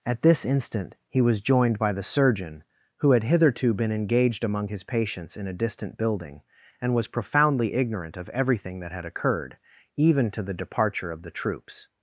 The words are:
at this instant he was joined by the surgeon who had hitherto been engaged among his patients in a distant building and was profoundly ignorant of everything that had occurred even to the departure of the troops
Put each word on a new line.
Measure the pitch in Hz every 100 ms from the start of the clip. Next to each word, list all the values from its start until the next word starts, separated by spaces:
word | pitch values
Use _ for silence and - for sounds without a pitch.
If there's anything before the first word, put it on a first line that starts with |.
at | - 120
this | 160 165
instant | 107 139 - 107 87 - _
he | 131
was | 120 107
joined | - 127 123 107
by | 107
the | 98
surgeon | 95 - 135 101 85 78 _ _ _ _
who | 147
had | 123
hitherto | 110 165 156 - 120
been | 104 113
engaged | 107 104 117 123 110
among | 107 104 101
his | 98
patients | - 120 107 - 82 -
in | 98
a |
distant | 90 113 - 101 -
building | 113 104 78 71 _ _ _ _
and | 123
was | 120 110
profoundly | - - 151 151 135 117
ignorant | 123 120 107 82 90
of | 87
everything | 101 131 117 95 92
that | 87
had | 90
occurred | 82 - 139 95 67 - _ _ _ -
even | 160 143 113
to | 110
the | 95
departure | 90 90 - 107 - 90
of | 82
the | 87
troops | - 113 73 - - - _